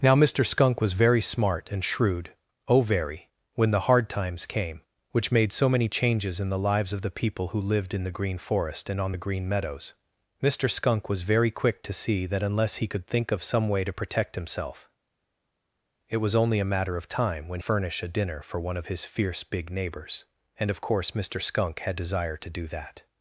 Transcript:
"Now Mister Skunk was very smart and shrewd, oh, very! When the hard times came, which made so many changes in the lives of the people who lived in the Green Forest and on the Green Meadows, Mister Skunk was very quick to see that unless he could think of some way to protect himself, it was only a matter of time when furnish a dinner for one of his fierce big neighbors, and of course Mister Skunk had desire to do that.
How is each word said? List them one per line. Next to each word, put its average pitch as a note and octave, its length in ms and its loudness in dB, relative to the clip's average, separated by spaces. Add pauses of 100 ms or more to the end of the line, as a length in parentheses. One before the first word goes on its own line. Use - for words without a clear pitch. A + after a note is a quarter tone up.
"Now C3+ 140 8
Mister C#3+ 280 4
Skunk B2+ 380 4
was G#2 120 2
very A#2 280 4
smart G2 500 0
and F#2+ 120 -2
shrewd, F2+ 480 0 (360)
oh, B2+ 140 6
very! E2+ 480 -2 (240)
When A2+ 160 4
the G#2 120 2
hard B2 280 4
times F#2 380 -4
came, E2+ 340 -4 (300)
which A2+ 200 0
made A2 200 4
so C3+ 180 2
many B2 180 2
changes G#2 520 0
in G2 100 -2
the F#2+ 100 0
lives G2+ 320 0
of G2 120 -4
the G2 80 -2
people F#2+ 380 -2
who G#2 120 -2
lived G2 320 -2
in F#2+ 100 -2
the F#2 140 -6
Green F#2+ 220 -4
Forest E2+ 500 -2
and G2 100 -2
on F#2+ 140 -2
the F#2 60 -4
Green F#2+ 320 -4
Meadows, E2 460 -2 (460)
Mister C3+ 280 2
Skunk - 400 0
was F#2+ 140 0
very A2 280 4
quick - 320 0
to G2 100 -4
see F#2 340 0
that G2 180 0
unless G#2 320 0
he A2 100 0
could F#2+ 220 -6
think A#2 240 0
of F#2+ 100 0
some A2+ 260 2
way G2 140 2
to F#2+ 100 -4
protect - 440 -4
himself, E2+ 520 -6 (1200)
it A2+ 100 -2
was G#2+ 180 2
only A2+ 240 4
a G2 140 0
matter F#2 220 0
of E2+ 140 -6
time E2+ 400 -2
when F2+ 100 -4
furnish F#2+ 440 -2
a F2 60 -6
dinner E2+ 340 -2
for - 160 -6
one F2+ 180 -4
of E2+ 120 -6
his F2+ 160 -2
fierce F#2+ 400 -2
big E2+ 260 -6
neighbors, E2+ 540 -6 (340)
and G#2 120 0
of G2+ 100 -4
course G2+ 340 -2
Mister G2 240 -2
Skunk F2+ 420 -2
had F2+ 200 -4
desire E2+ 420 -2
to - 140 -12
do E2 180 -6
that. - 360 -12 (160)